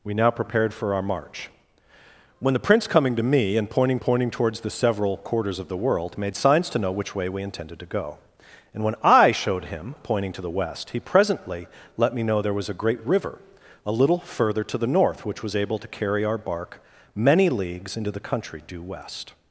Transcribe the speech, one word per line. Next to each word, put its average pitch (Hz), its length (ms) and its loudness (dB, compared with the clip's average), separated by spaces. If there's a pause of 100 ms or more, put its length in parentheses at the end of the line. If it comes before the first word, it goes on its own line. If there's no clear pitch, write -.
We 104 120 -4
now 113 160 6
prepared 110 420 0
for 101 220 -2
our 95 80 -2
march, 90 480 -8 (880)
when 131 160 2
the 120 40 0
prince 220 280 2
coming 135 280 2
to 113 80 0
me, 117 320 2
and 107 140 0
pointing 127 300 2
pointing 123 320 0
towards 113 300 -2
the 107 100 -6
several 104 480 0
quarters 101 400 -2
of 95 100 -8
the 92 80 -4
world, 92 400 -2
made 101 200 -4
signs 156 340 4
to - 80 -2
know 98 120 0
which 98 240 -4
way 90 140 -2
we 95 140 -4
intended 82 380 -10
to 85 120 -12
go; 76 240 -4 (560)
and 107 100 -6
when 107 200 2
I 190 300 8
showed 92 340 -2
him, 90 360 -10
pointing 98 300 -2
to 92 100 -10
the 85 140 -6
west, 82 360 -4
he 120 80 -4
presently 139 680 0 (300)
let 117 160 2
me 120 80 -2
know 107 180 2
there 101 140 0
was 101 160 -2
a 92 140 -6
great 110 220 0
river 139 340 -2 (440)
a 104 80 -2
little 139 280 4
further 107 440 0
to - 140 -6
the 113 80 0
north, 131 400 0
which 104 160 -6
was 107 120 -6
able 101 240 -2
to - 160 -14
carry 104 300 -2
our 107 140 -2
bark 87 440 -8 (320)
many 160 360 4
leagues 95 480 -4
into 104 120 -2
the 101 160 -10
country 92 400 -6
due 87 160 -12
west. 87 520 -12 (160)